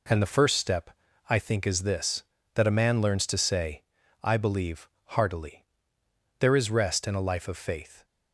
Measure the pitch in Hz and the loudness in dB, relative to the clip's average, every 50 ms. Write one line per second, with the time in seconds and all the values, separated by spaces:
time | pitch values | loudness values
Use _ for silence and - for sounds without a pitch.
0 | _ - 117 107 101 - - 139 147 139 - - - - 95 87 - - - _ | _ 2 2 2 2 2 4 2 4 4 2 0 0 -2 -2 -4 -4 -10 -20 _
1 | _ _ _ _ _ - 117 107 - - 113 98 - 101 92 90 95 101 95 80 | _ _ _ _ _ 0 0 0 2 0 -2 0 0 0 -2 0 0 -2 -2 -2
2 | - - - - _ _ _ _ _ _ _ - 107 107 104 110 113 117 120 117 | -2 -4 -6 -6 _ _ _ _ _ _ _ 2 2 4 4 2 2 2 2 2
3 | 107 104 101 98 - - - 95 - - 98 90 82 80 76 - _ _ _ _ | 2 2 0 0 -2 -2 -2 -2 0 0 0 -2 -2 -4 -8 -12 _ _ _ _
4 | _ _ _ _ - 104 113 113 104 107 101 98 92 85 82 - - _ _ _ | _ _ _ _ -2 0 0 0 0 0 -2 -2 -4 -4 -6 -10 -14 _ _ _
5 | _ - - - 110 92 87 82 78 73 - - _ _ _ _ _ _ _ _ | _ -4 0 0 0 0 -2 -8 -10 -12 -16 -20 _ _ _ _ _ _ _ _
6 | _ _ _ _ _ _ _ _ - 127 135 139 120 104 110 113 104 90 - - | _ _ _ _ _ _ _ _ 2 4 4 4 2 2 0 0 0 0 -2 -4
7 | - 107 98 98 95 95 90 87 - - 90 - - - 87 76 73 - - - | -4 -4 -4 -2 -2 -2 -4 -4 -6 -8 -10 -8 -6 -6 -6 -6 -8 -16 -20 -20
8 | _ _ _ _ _ _ | _ _ _ _ _ _